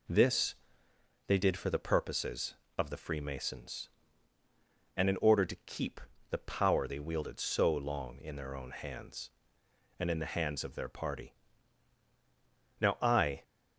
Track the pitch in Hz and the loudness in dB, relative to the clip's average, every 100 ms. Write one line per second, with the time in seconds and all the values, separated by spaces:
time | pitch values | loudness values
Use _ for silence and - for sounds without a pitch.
0 | - 90 127 - - - _ _ _ _ | 2 4 6 4 -4 -6 _ _ _ _
1 | _ _ - 98 95 90 95 - - 92 | _ _ 0 4 4 2 -2 -2 2 2
2 | - - 67 62 - - _ - 78 73 | 2 -4 -4 -6 -10 -12 _ -4 -2 -4
3 | - 78 71 67 - 64 60 - - _ | -4 -4 -2 -6 -6 -10 -12 -12 -14 _
4 | _ _ _ _ _ _ _ _ _ - | _ _ _ _ _ _ _ _ _ 0
5 | 98 98 110 104 92 - - - 131 - | 2 6 6 6 4 -2 -10 -4 -4 -6
6 | - - - 85 - - 98 82 65 69 | -18 -20 -8 -6 -6 0 2 2 0 -6
7 | 76 80 76 67 - - 87 76 71 71 | -2 -2 -4 -6 -4 2 4 4 -2 -4
8 | 64 65 80 69 67 67 64 - 73 62 | -6 -10 -8 -8 -6 -6 -8 -10 -8 -10
9 | 53 - - _ _ _ _ _ _ _ | -12 -14 -14 _ _ _ _ _ _ _
10 | 87 82 76 87 78 73 73 71 65 - | -2 -2 -2 -2 -2 -4 -8 -8 -8 -6
11 | 76 69 58 _ _ _ _ _ _ _ | -6 -6 -10 _ _ _ _ _ _ _
12 | _ _ _ _ _ _ _ _ 104 - | _ _ _ _ _ _ _ _ 2 4
13 | 120 120 78 71 _ _ _ | 2 4 2 -2 _ _ _